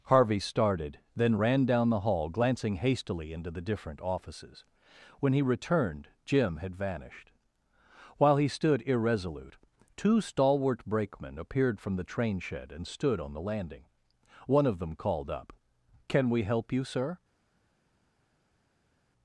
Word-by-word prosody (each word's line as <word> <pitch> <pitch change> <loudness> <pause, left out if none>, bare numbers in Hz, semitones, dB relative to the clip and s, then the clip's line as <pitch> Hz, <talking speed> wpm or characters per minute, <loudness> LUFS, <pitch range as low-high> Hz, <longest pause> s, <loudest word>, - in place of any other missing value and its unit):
Harvey 125 -6 +6
started, 95 - 0 0.2
then 115 -2 +3
ran 125 +6 +4
down 120 -2 +4
the 110 -3 +2
hall, 85 -8 0
glancing 115 +1 0
hastily 105 -10 -2
into 85 +2 -8
the 90 - -9
different 85 -6 -6
offices. 90 -1 -7 0.5
When 140 -1 +3
he 140 - +4
returned, 125 - 0 0.2
Jim 125 - +2
had 90 +3 -9
vanished. 90 -10 -8 0.9
While 145 0 +7
he 145 0 +4
stood 145 0 +2
irresolute, 115 - -1 0.4
two 215 +2 +4
stalwart 135 - +2
brakemen 95 -9 -4
appeared 125 +4 0
from 95 -2 -3
the 90 - -4
train 110 -2 -2
shed 85 - -9
and - - -11
stood - - -1
on 70 +1 -9
the 75 - -9
landing. 105 -4 -6 0.6
One 140 +1 +5
of 105 -9 0
them 80 -3 -7
called - - -3
up, - - -8 0.5
"Can 135 -3 +3
we 120 0 +2
help 115 0 -2
you, 130 +1 0
sir?" 135 +8 -4
110 Hz, 145 wpm, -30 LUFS, 90-130 Hz, 0.9 s, While